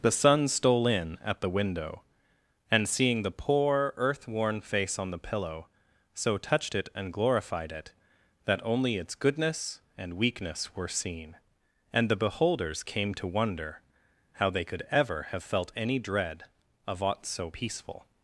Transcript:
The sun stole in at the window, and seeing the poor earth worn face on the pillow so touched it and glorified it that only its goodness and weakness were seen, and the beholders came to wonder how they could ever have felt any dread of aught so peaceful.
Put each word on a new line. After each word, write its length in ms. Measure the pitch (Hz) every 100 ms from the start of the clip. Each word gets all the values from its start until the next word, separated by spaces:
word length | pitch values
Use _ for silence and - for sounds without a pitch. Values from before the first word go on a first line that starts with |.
The 100 | 117
sun 360 | - 147 147 143
stole 400 | - 131 123 120
in 320 | 104 80 80
at 180 | 104 101
the 80 | 95
window, 520 | 95 101 85 78 - _ _ _ _ _ _ _
and 180 | 110 104
seeing 320 | - 131 117
the 160 | 98 -
poor 560 | - 143 143 143 139 -
earth 300 | 131 139 -
worn 320 | 110 110 107
face 380 | - 104 95 -
on 140 | 95
the 80 | 87
pillow 480 | - 107 87 80 - _ _ _ _
so 240 | - 120 101
touched 340 | - 151 -
it 160 | 101 -
and 180 | - 95
glorified 580 | 85 117 120 - 87 80
it 220 | 80 - _ _ _ _ _
that 140 | - 98
only 340 | 113 120 127 104
its 180 | 82
goodness 680 | - 135 143 160 160 - - _ -
and 200 | 90 87
weakness 580 | 120 - 90 78 -
were 120 | - 90
seen, 500 | - 95 82 78 - _ _ _ _ _
and 160 | 113 113
the 60 |
beholders 680 | 104 107 - 170 165 85 78
came 320 | - 107 101
to 140 | 98 95
wonder 540 | 98 113 82 78 - _ _ _ _ _
how 160 | - 98
they 160 | 92
could 180 | 85 87 -
ever 340 | 139 127 80 -
have 140 | 92
felt 280 | - 98 87
any 240 | - 113 135
dread 460 | 104 101 87 78 - _ _ _ -
of 160 | 92
aught 240 | 98 101 -
so 240 | - 85
peaceful. 540 | - 113 - - - _ _